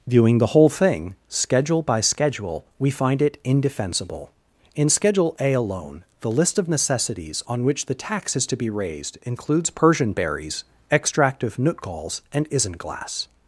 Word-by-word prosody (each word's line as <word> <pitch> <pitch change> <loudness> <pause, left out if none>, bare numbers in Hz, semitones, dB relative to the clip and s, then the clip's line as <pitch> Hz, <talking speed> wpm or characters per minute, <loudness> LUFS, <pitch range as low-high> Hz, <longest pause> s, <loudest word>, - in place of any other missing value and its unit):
Viewing 120 -1 +6
the 120 - +4
whole 155 +3 +8
thing, 95 - 0
schedule 155 +6 +1
by 115 -7 0
schedule, 120 -2 0
we 135 +1 +2
find 135 +1 0
it 145 0 +1
indefensible. 135 -8 -2 0.4
In 150 0 +1
Schedule 190 -3 +3
A 135 0 +2
alone 95 - -4 0.2
the 115 - -4
list 170 - +2
of 200 -4 +1
necessities 135 - -1
on 120 +1 -3
which 145 +2 0
the 135 - -3
tax 200 +4 -4
is 130 -1 +2
to 130 - -3
be 120 -3 -4
raised 80 -9 -6
includes 150 +7 -1
Persian 160 - +3
berries, 75 -2 -4 0.3
extract 140 -3 +2
of 110 -2 -5
nutgalls 100 - -3
and 150 +2 -2
isinglass. 105 -11 -3
130 Hz, 155 wpm, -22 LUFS, 110-150 Hz, 0.4 s, whole